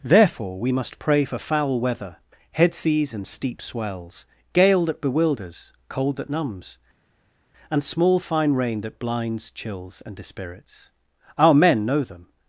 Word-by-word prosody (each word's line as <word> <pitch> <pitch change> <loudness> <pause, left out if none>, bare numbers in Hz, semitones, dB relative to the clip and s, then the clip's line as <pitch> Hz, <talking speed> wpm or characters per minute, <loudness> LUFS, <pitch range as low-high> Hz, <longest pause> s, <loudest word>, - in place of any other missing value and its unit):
Therefore 135 - +4
we 125 +5 -1
must 130 -1 -4
pray 145 -1 +2
for - - -6
foul 145 -5 -1
weather, 105 -9 -4 0.3
head 170 +2 +3
seas 155 -4 0
and 100 -3 -7
steep 125 +5 -5
swells, 95 -7 -8 0.3
gale 185 -1 +5
that 160 - -4
bewilders, 140 - -2 0.2
cold 135 +1 -2
that 140 - -8
numbs, 140 - -6 0.9
and 145 -2 0
small 180 +5 +3
fine 155 -5 0
rain 120 -5 -2
that 110 +1 -10
blinds, 115 -1 -4
chills, 95 -4 -10
and 105 - -12
dispirits. 90 -2 -13 0.5
Our 160 +1 +8
men 140 -9 +5
know 140 +4 +1
them. 90 -6 -17
130 Hz, 150 wpm, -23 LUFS, 105-155 Hz, 0.9 s, Our